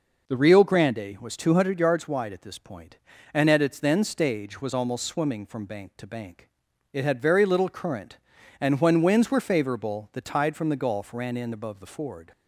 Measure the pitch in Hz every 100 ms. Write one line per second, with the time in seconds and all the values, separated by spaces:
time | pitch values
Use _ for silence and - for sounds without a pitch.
0 | _ _ _ 127 151 190 202 185 147 113
1 | 101 101 113 - 165 170 190 180 165 170
2 | - 139 110 92 107 - - 90 80 -
3 | _ - - 151 156 151 143 - 143 170
4 | 214 - 151 107 101 - 135 127 123 120
5 | - - 151 110 101 113 98 107 95 -
6 | 101 113 98 - _ _ _ _ _ 139
7 | 139 127 151 185 202 180 185 - 180 120
8 | 90 - _ _ - _ 139 139 165 165
9 | 170 214 233 269 - 175 131 120 107 104
10 | 107 - - 147 151 147 160 139 131 101
11 | - 120 123 120 120 110 110 101 98 -
12 | 143 87 82 _